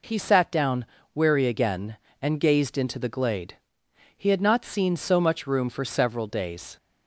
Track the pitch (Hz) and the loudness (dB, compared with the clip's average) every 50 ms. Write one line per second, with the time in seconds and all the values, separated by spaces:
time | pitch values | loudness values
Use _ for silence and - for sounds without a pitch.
0 | - - 220 202 - - 208 185 170 _ - 160 143 135 127 127 120 _ _ _ | -6 -4 -6 -6 2 4 4 4 4 _ 0 0 0 0 0 -2 -4 _ _ _
1 | _ _ _ 143 160 156 151 139 131 123 113 120 123 107 95 90 98 107 107 _ | _ _ _ 0 2 2 4 4 2 0 2 0 0 0 0 -4 -6 -8 -10 _
2 | _ _ _ _ - 147 156 147 160 151 147 147 143 - - 139 127 123 - 120 | _ _ _ _ -4 -4 -2 2 2 4 4 4 2 0 -2 -2 -2 -2 -4 -6
3 | 120 120 - 127 131 120 107 95 85 - - _ _ _ _ _ _ _ _ _ | -6 -6 -4 -2 -2 -2 -2 -4 -6 -10 -16 _ _ _ _ _ _ _ _ _
4 | - _ _ _ - 196 196 175 196 208 226 247 - - - 208 190 185 175 156 | -20 _ _ _ 0 0 0 2 4 2 2 2 -2 -6 -2 0 0 0 0 -2
5 | - - 185 175 175 165 160 - - 139 135 131 127 123 - - 131 - - - | 0 2 2 4 4 2 0 -2 -4 -2 -2 0 -2 -2 -4 -6 -8 -4 0 0
6 | 127 120 113 120 113 104 - 107 92 87 85 85 - - - _ _ _ _ _ | 0 0 0 -4 -6 -4 -4 -4 -4 -4 -8 -10 -14 -16 -20 _ _ _ _ _
7 | _ | _